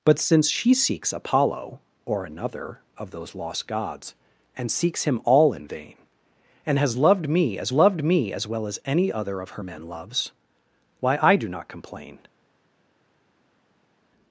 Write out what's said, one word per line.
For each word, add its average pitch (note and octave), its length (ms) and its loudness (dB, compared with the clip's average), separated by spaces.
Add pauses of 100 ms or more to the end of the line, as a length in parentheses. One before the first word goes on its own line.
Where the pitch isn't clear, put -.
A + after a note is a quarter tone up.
But D3+ 160 6
since D#3 300 4
she - 240 2
seeks - 400 0
Apollo, B2+ 680 0 (260)
or G2+ 200 -2
another E2 540 -8 (180)
Of F#2+ 140 -10
those E2+ 240 -12
lost E2 320 -8
gods G2 480 -8 (420)
(and A#2+ 140 -4
seeks - 320 -2
him B2+ 220 0
all C3+ 280 6
in D2+ 140 -10
vain) D2+ 300 -12 (680)
And C#3 140 2
has B2+ 180 0
loved D#3+ 320 4
me D3 300 0
as F#2+ 140 -4
loved D#3+ 320 4
me D3 300 2
as G2 120 -6
well A2 220 -4
as G#2 180 -8
any F3 280 0
other G2 260 -4
Of F#2 120 -10
her G#2 120 -8
men E2+ 260 -12
loves, E2+ 460 -8 (680)
why, C3 200 2
I F3 160 6
do A#2+ 100 -2
not F2 220 -10
complain. D2 520 -14 (2000)